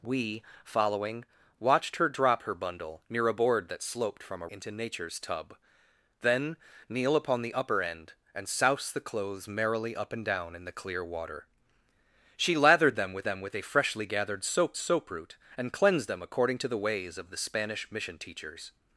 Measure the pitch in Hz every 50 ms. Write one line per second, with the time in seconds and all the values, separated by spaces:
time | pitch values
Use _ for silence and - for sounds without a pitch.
0 | - 113 131 131 117 110 107 113 - - - - - - - 113 107 107 104 101
1 | 101 107 113 117 120 _ _ _ _ _ _ _ 107 127 143 165 - - - -
2 | 175 151 131 - 135 127 120 - - 113 98 87 92 90 87 87 82 80 80 -
3 | _ _ 113 117 117 113 107 107 117 123 120 107 90 82 90 - - - - 120
4 | 117 104 - - - - 95 90 85 85 101 101 - 113 104 107 113 113 - -
5 | 85 82 - - - - 90 80 - - - _ _ _ _ _ _ _ _ _
6 | _ _ _ _ - 120 123 127 143 156 165 _ - - - - - _ 113 127
7 | 123 131 151 151 147 - 127 120 120 117 107 127 135 - 110 98 90 85 82 82
8 | 80 - - _ _ _ _ 98 98 - - - 127 127 143 139 - - - -
9 | - - - 107 98 98 98 95 - - 101 104 110 110 113 113 110 117 110 -
10 | 104 - - 117 104 104 98 92 85 85 87 87 90 90 - - - 95 90 90
11 | 90 85 85 82 80 80 78 73 - _ _ _ _ _ _ _ _ _ _ _
12 | _ _ _ _ _ _ _ - - - 170 151 143 151 170 - 160 139 113 110
13 | 98 92 92 95 - 107 98 95 95 101 - 104 - - - 143 135 - - 110
14 | 107 101 107 101 101 101 101 95 - - - 175 175 147 - - - - 175 156
15 | - - 90 82 80 _ - _ _ - - - 123 123 - - 196 202 190 151
16 | 110 - 101 90 87 - - - 123 120 127 120 - 123 120 104 101 107 110 98
17 | 92 87 82 95 85 87 - - - - - 107 107 107 110 - - - 104 107
18 | - - 85 - - - 82 - - 78 76 82 - - _ _ _ _ _